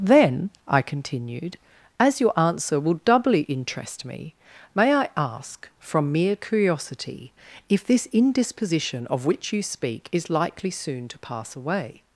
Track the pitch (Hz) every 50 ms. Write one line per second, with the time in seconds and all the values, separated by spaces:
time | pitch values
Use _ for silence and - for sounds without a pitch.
0 | 196 190 262 302 269 147 127 139 175 208 _ _ _ - 143 139 - - 147 143
1 | 135 - - 123 120 120 120 123 - 175 - - _ _ _ _ _ _ _ -
2 | 233 277 277 - 262 214 - 170 165 170 170 151 - - 160 143 147 160 170 156
3 | _ 226 233 247 240 269 226 156 147 - 139 131 127 - - 131 - - - -
4 | - 123 - - - 156 _ _ _ - - - - _ _ 196 220 269 294 277
5 | 262 - _ 156 147 123 113 131 - - - _ - - _ _ - - - 160
6 | 147 143 147 160 175 196 208 - - - 220 214 202 185 165 143 - - 135 -
7 | - 131 127 - 120 127 _ _ - - - - _ _ 202 190 - - 254 240
8 | - - - 214 247 269 254 262 240 - - - 226 175 165 156 - - - 123
9 | 120 - 139 127 123 151 190 - - - - 208 196 - - _ - 123 113 -
10 | _ - - 175 165 - 170 156 165 170 - - - 185 175 - - 160 135 123
11 | 123 120 - - - - 123 113 110 - - 139 127 147 185 202 139 107 - -
12 | _ _ _